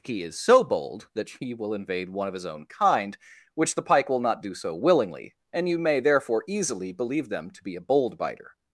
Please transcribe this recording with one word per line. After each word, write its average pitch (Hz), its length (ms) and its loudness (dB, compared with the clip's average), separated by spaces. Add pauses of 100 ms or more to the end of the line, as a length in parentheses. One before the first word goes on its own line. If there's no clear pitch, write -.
He 104 200 -6
is 82 140 -10
so 247 260 6
bold 87 500 -4
that 107 160 -6
he 123 240 -10
will 110 200 -4
invade 92 360 -4
one 98 180 -4
of 95 60 -6
his 90 120 -8
own 78 200 -10
kind, 117 520 2 (380)
which 160 200 0
the 165 60 -2
Pike 151 280 4
will 127 100 0
not 117 220 0
do 95 140 -8
so 85 200 -6
willingly; 87 600 2 (180)
and 170 140 -2
you 170 100 0
may, 160 220 2
therefore, 131 480 2
easily 123 440 -4
believe 123 380 -4
them 90 220 -8
to - 120 -20
be 95 120 -8
a 87 60 -10
bold 123 360 2
biter. 80 360 -6 (220)